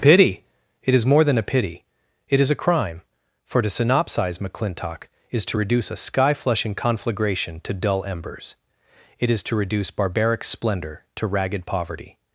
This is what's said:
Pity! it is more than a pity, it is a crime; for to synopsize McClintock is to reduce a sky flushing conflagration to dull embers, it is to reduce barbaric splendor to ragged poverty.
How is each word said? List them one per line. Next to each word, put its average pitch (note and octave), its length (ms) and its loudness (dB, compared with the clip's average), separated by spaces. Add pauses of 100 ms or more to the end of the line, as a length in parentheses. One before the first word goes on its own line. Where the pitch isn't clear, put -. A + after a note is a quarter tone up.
Pity! D3 420 6 (380)
it B2+ 140 4
is A2+ 100 2
more C#3+ 180 6
than C#3+ 140 2
a A2 60 0
pity, G2 420 -4 (420)
it C#3 140 2
is C3+ 80 4
a D3 60 2
crime; G2+ 480 -2 (420)
for - 160 0
to G#2 80 -2
synopsize A#2 680 0
McClintock F#2 640 -6 (300)
is A2+ 140 -2
to A2+ 120 -2
reduce A2+ 340 0
a F2+ 60 -4
sky C3+ 380 2
flushing A2+ 400 -2
conflagration G#2 840 -2
to - 120 -6
dull G2 320 0
embers, E2+ 520 -8 (640)
it A#2 120 0
is A#2 140 2
to - 120 -2
reduce G2+ 340 0
barbaric A2 540 0
splendor E2+ 600 -4 (100)
to - 120 -4
ragged F#2+ 380 -2
poverty. E2+ 540 -6 (160)